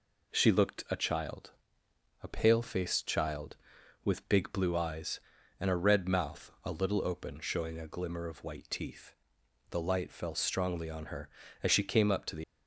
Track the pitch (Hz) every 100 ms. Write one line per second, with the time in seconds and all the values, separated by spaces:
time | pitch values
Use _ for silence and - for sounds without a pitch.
0 | _ _ _ - 113 95 98 - - -
1 | - 80 80 - - _ _ _ _ _
2 | _ _ - - 110 113 120 92 90 -
3 | - - 78 73 76 - - - - _
4 | 104 92 _ 101 - 98 90 87 82 78
5 | 80 - _ _ _ _ 98 90 95 104
6 | 90 92 76 78 - - 90 82 95 104
7 | 90 87 76 73 - 90 82 80 80 90
8 | 87 85 85 78 80 76 - - 71 -
9 | - _ _ _ _ _ _ 87 85 92
10 | 87 - 85 78 - - 92 87 82 80
11 | 80 73 73 - - - 117 - 147 113
12 | 104 98 - 80 80 _